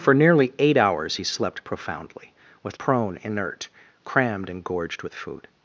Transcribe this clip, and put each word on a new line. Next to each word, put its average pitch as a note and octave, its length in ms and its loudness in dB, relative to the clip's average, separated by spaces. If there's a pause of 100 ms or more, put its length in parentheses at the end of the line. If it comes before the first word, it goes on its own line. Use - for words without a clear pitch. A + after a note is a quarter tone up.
For C3+ 140 6
nearly D3 420 6
eight C#3+ 200 4
hours F2 400 2
he F#2+ 100 -8
slept - 400 -6
profoundly, - 640 -12 (320)
with G2 160 -12
prone, A2+ 440 -2
inert, G#2 480 -6 (340)
crammed G#2+ 460 -2
and F2+ 160 -12
gorged E2+ 360 -6
with - 140 -12
food. C#2 320 -14 (180)